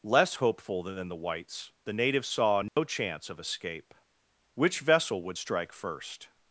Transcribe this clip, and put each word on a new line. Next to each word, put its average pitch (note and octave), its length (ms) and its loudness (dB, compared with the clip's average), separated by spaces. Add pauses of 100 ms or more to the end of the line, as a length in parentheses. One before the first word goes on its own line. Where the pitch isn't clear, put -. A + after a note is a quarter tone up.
Less C3 320 6
hopeful G#2+ 460 0
than F#2 280 -6
the F2+ 60 -6
whites, E2 560 -8 (140)
the G#2+ 80 -6
natives B2+ 340 0
saw G#2 360 2
no B2+ 240 0
chance F2+ 440 -4
of F2+ 80 -10
escape. E2 560 -8 (640)
Which E3+ 240 2
vessel C3+ 460 4
would F2+ 140 -6
strike F2 360 -4
first? - 560 -10 (220)